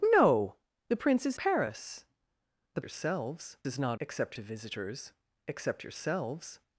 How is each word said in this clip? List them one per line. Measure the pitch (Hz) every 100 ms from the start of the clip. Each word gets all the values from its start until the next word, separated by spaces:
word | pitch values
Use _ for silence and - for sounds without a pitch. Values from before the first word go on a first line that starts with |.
"No, | 427 427 202 113 101 - _ _ _
the |
prince | 233 294 254
is | 277
Paris. | 254 381 339 117 - - - _ _ _ _ _ _ _
The | -
yourselves | - - 156 180 120 165 - - 139
is | 123
not | 135 113
except | 147 - 117
to | -
visitors, | 104 110 110 110 98 127 - _ _ _ -
except | - - -
yourselves." | - - 156 180 117 160 - - _